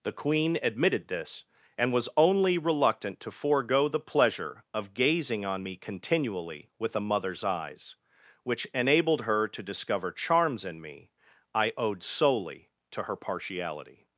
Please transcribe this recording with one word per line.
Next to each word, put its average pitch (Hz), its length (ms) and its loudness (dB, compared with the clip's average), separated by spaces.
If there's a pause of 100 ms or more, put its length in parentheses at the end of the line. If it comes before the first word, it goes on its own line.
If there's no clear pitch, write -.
The 107 80 -4
Queen 156 520 0
admitted 120 460 0
this, 85 340 -6 (340)
and 123 160 2
was 123 240 2
only 185 400 4
reluctant 143 640 2
to 110 100 -8
forego 139 560 2
the 151 120 0
pleasure 113 640 2 (100)
of 101 200 -4
gazing 127 520 0
on 95 180 -2
me 95 160 -6
continually 95 920 -4 (100)
with 110 160 -4
a 107 60 0
mother's 98 420 -2
eyes, 82 520 -6 (480)
which 120 300 -2
enabled 147 480 2
her 107 260 0
to - 160 -10
discover 92 480 -4
charms 160 540 0
in 80 160 -8
me 76 300 -16 (420)
I 110 240 0
owed 107 260 -2
solely 107 680 0 (220)
to 104 120 -6
her 101 120 -4
partiality. 82 920 -8 (120)